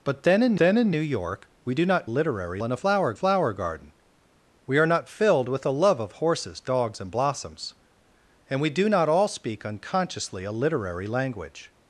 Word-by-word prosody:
But 140 0 -4
then 185 +5 +6
in 250 -4 +4
then 180 +5 +5
in 235 -4 +4
New 155 -3 0
York 135 - -5
we 125 - -3
do 170 +4 +2
not 180 -9 +1
literary 110 - -2
in 115 - -3
a 125 - -1
flower 195 +5 +1
flower 190 - +1
garden; 85 -5 -7 0.7
we 135 +3 +2
are 160 - +6
not 170 0 +1
filled 200 -13 +2
with 135 +3 -4
a 145 - +1
love 185 +8 +3
of - - -7
horses, 165 +1 -2
dogs, 125 -6 -2
and 95 -2 -10
blossoms; 130 - -3 0.7
and 135 +1 -2
we 155 +1 +1
do 190 +8 +1
not 170 -7 +3
all 190 +7 +4
speak 115 - -8
unconsciously 105 - -4
a 105 - -6
literary 110 - -2
language. 130 +3 -6
145 Hz, 190 wpm, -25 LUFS, 115-180 Hz, 0.7 s, then